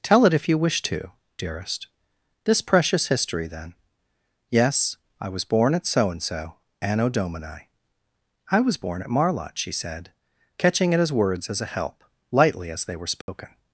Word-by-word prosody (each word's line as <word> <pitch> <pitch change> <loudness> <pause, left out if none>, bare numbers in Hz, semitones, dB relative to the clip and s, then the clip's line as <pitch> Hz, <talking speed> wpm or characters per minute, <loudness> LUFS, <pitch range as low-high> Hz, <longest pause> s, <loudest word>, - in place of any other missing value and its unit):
"Tell 215 +3 +7
it 185 - +7
if 155 +2 0
you 160 - +5
wish 165 0 +1
to, - - -4 0.3
dearest. - - -6 0.6
This 220 0 +4
precious 180 -1 +3
history 85 -11 -1
then. 80 +1 -13 0.7
Yes, 120 +4 +3 0.2
I 95 - -7
was 95 -1 -4
born 115 +8 +3
at 175 +1 -3
so 125 - +3
and 85 -2 -9
so, 80 -1 -5 0.3
Anno 105 +4 +1
Domini," 85 - -5 0.8
"I 195 +3 +5
was 240 - +1
born 90 +1 -6
at 95 - -12
Marlott," 155 +7 0
she - - -3
said, 85 +1 -6 0.4
catching 180 -1 +3
at 170 - +4
his 165 -3 +1
words 95 -7 0
as - - -2
a - - -6
help, - - -6 0.3
lightly 85 -2 +3
as 85 +2 -4
they 90 - -8
were 85 0 -11
spoken. - - -6
115 Hz, 175 wpm, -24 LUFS, -, 0.8 s, Tell